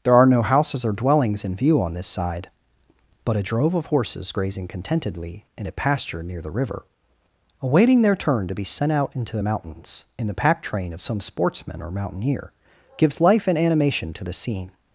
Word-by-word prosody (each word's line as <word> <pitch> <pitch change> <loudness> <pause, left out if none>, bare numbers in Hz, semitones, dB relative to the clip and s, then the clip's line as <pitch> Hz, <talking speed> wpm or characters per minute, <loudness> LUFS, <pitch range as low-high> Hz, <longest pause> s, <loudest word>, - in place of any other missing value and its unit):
There 125 0 +6
are 125 +1 +10
no 130 -2 +6
houses 135 +3 +2
or 110 -2 0
dwellings 115 -3 +2
in 95 -2 -4
view 145 +8 +3
on 85 -2 -3
this 90 +2 -3
side, 90 0 -1 0.7
but 115 -2 -1
a 100 - -1
drove 115 - 0
of 165 -3 -2
horses 120 - -1
grazing 95 -2 -3
contentedly 90 - -6
in 105 - -8
a - - -9
pasture 140 -12 -2
near 85 0 -9
the 80 +1 -10
river, 130 +4 -4 0.8
awaiting 225 - +5
their 205 -2 +5
turn 125 - -1
to 95 - -6
be 100 - -6
sent 145 +10 +2
out 140 -2 0
into 115 -3 -6
the 105 - -2
mountains 85 -6 -5
in 115 - -3
the 105 - -5
pack 160 - +2
train 90 - -6
of 85 - -9
some 110 -3 0
sportsman 95 - -3
or 85 - -10
mountaineer, 100 +7 -5 0.5
gives 155 0 +4
life 200 +3 +5
and 175 -4 +3
animation 150 - +1
to 80 - -12
the 90 0 -7
scene. 95 -4 +1
115 Hz, 200 wpm, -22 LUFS, 95-145 Hz, 0.8 s, are